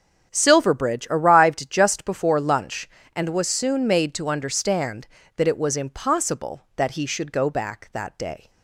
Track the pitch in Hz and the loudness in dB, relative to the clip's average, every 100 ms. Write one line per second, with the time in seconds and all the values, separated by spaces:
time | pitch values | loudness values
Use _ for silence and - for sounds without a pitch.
0 | _ _ _ - 285 320 208 135 127 117 | _ _ _ 0 2 4 2 0 -2 -4
1 | - 160 170 170 165 - 139 - 196 - | -4 0 6 6 6 2 -6 2 2 2
2 | - 185 165 151 147 139 98 - - - | -6 -2 0 2 2 -2 -2 -12 -14 -20
3 | _ - 165 175 175 - 254 269 247 175 | _ -6 -2 -2 -2 -2 -2 0 2 2
4 | 156 - 151 151 135 - - 185 135 107 | 2 -4 -4 -2 -2 -2 0 0 -2 -6
5 | - _ _ - 160 - 151 143 139 - | -16 _ _ 0 0 2 0 -2 -6 -4
6 | 269 330 - 147 - - _ - 131 143 | 0 0 0 -4 -6 -12 _ -2 -2 -2
7 | 143 - 151 143 143 139 107 104 - 110 | -6 -4 -4 0 0 0 -6 -10 -10 -8
8 | 101 - 92 - _ _ | -8 -8 -8 -8 _ _